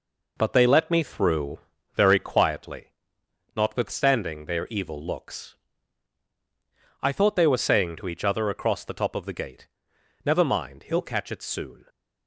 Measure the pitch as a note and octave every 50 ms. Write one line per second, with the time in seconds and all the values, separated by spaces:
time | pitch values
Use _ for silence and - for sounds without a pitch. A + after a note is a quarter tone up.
0 | _ _ _ _ _ _ _ _ A2 A2 - B2+ B2 A#2+ C3+ D#3 - - E3+ E3
1 | - - - - G2+ F2+ D#2+ D2+ C#2+ C#2+ C#2+ - _ _ _ _ _ _ _ -
2 | G#2 G2 G2 F#2+ - - - A2+ F#2+ D#2+ D2+ D2 - - D2 C2 - _ _ _
3 | _ _ _ _ _ _ _ _ _ _ _ A2 G#2+ A2 - - A#2 - - -
4 | - C#3 C3+ A#2+ F#2 E2+ D#2 D#2 D2+ E2+ F2 E2+ - - A#2 G2+ F2+ D#2 D#2 D2
5 | D#2 F2 E2+ C#2 _ - - - - - _ _ _ _ _ _ _ _ _ _
6 | _ _ _ _ _ _ _ _ _ _ _ _ _ _ _ _ _ _ _ _
7 | - C#3+ C#3 - G3+ G#3 - - E3+ D3+ C3 A#2+ - - B2+ G#2 F#2 E2+ E2 -
8 | - F2+ E2+ - - G2+ F#2+ A2 A2 G#2 G2 - - A#2 G2+ - - - - -
9 | A2 G2 - G2+ F2+ G2 F#2 - D#2+ C2+ C2 - - _ _ _ _ _ _ _
10 | _ _ _ _ _ C#3+ D3+ E3+ E3+ C#3 A2 F2 C#2 - C#2 C#2 - - D#3+ E3+
11 | - - A#2+ G#2+ - - A2 - - - - G2 D2+ C2+ B1 - _ _ _ _
12 | _ _ _ _ _